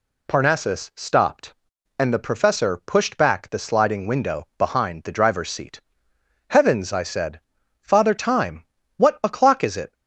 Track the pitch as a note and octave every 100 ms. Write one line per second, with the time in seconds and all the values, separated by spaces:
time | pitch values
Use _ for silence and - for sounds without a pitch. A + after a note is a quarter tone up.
0 | _ _ - C#3+ C#3 D#3 A2 F#2 - -
1 | - C3+ F2 - - _ _ _ _ -
2 | C3 A#2 - A2+ G#3 - G#2+ F2 - G3+
3 | G3+ - D3 F#2 - G#2+ - A2 G#2+ G2+
4 | F#2+ C3+ G2 D2+ - _ F#2 C3 G#2 E2
5 | F#2+ E2 A2 F#2 E2 - C#2 - _ _
6 | _ _ _ _ _ G3 G3 A#2+ F2+ F#2+
7 | F2 G2 E2 - _ _ _ _ - G3+
8 | A3 G#3 - B3 G2+ D#2 _ _ _ -
9 | C4 - - - C4 C4 A2 F#2+ D2+ _